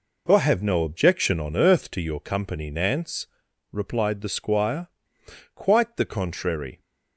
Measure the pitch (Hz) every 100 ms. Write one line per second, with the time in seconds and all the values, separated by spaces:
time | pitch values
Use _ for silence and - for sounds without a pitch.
0 | _ _ - 190 143 101 104 87 80 85
1 | 156 185 - 85 76 82 170 185 - -
2 | 80 76 - 101 98 82 76 76 95 143
3 | 165 - - _ _ _ _ 101 101 117
4 | 107 104 104 - - 104 107 147 175 _
5 | _ _ - - _ - - 220 226 -
6 | 117 110 92 - 90 80 67 - _ _
7 | _